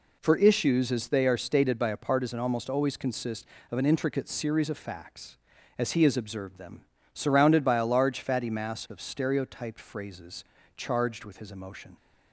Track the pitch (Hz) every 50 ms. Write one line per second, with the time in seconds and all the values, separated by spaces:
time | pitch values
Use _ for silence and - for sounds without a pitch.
0 | _ _ _ _ - - 160 - 196 214 208 - - 143 123 127 127 113 127 117
1 | - - - 135 131 131 123 117 - - - 139 139 131 123 113 123 113 107 -
2 | - - 131 131 131 113 123 117 120 127 123 120 - - 131 143 147 143 - -
3 | - 131 113 - - 123 113 - - _ - - - _ 120 123 135 147 156 -
4 | - 151 - - - - - - - 147 151 156 151 151 147 - - - 107 82
5 | 82 - _ - - - - _ _ _ _ _ _ _ _ - 123 - - 170
6 | 160 143 117 131 107 104 110 107 98 92 92 90 90 87 101 95 _ _ _ _
7 | _ _ _ - - 151 135 139 147 151 160 160 135 131 120 117 113 117 120 127
8 | 131 135 127 - - - 131 127 123 117 110 110 107 110 113 - - - 101 -
9 | - - - - 131 131 139 139 131 - - - 123 113 110 - - - - 107
10 | 101 101 92 90 85 87 - - - _ _ _ _ _ _ - - - 127 120
11 | 120 120 110 - - 107 95 - 107 92 98 95 92 95 110 - - 98 - _
12 | _ _ _ _ _ _